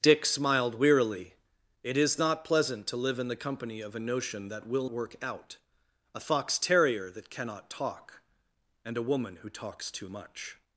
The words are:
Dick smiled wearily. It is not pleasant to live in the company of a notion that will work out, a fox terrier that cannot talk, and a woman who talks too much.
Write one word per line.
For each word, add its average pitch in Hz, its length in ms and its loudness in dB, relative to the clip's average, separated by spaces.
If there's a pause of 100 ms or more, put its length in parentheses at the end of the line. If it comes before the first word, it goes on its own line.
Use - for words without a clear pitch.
Dick 151 240 6
smiled 135 480 2
wearily. 113 640 4 (480)
It 123 120 -4
is 147 220 4
not 160 260 2
pleasant 135 440 2
to - 100 -4
live 127 220 -2
in 127 80 -2
the 120 80 -4
company 117 460 -6
of 104 140 -10
a 117 40 -6
notion 113 480 -4
that 107 180 -10
will 131 240 -2
work 117 320 -6
out, - 360 -10 (580)
a 127 40 -8
fox - 380 0
terrier 123 540 2
that 104 180 -14
cannot 113 400 -10
talk, - 500 -8 (640)
and 113 140 -4
a 117 80 -2
woman 120 300 -2
who 107 140 -12
talks - 420 -10
too 101 160 -10
much. - 500 -12 (180)